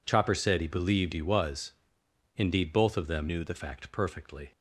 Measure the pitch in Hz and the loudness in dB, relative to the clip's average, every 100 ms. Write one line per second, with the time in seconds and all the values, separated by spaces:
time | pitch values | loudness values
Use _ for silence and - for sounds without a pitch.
0 | - 113 104 95 - 87 82 90 87 101 | 4 4 4 2 2 0 0 -2 2 2
1 | 87 80 78 104 78 69 - _ _ _ | 2 -2 0 0 0 -6 -12 _ _ _
2 | _ _ _ - 95 95 82 107 110 101 | _ _ _ -2 0 2 2 2 2 0
3 | 80 80 76 85 82 87 73 69 - - | -2 -4 -2 -4 -6 -8 -8 -10 -10 -4
4 | 92 - - 69 71 _ | -4 -4 -16 -16 -16 _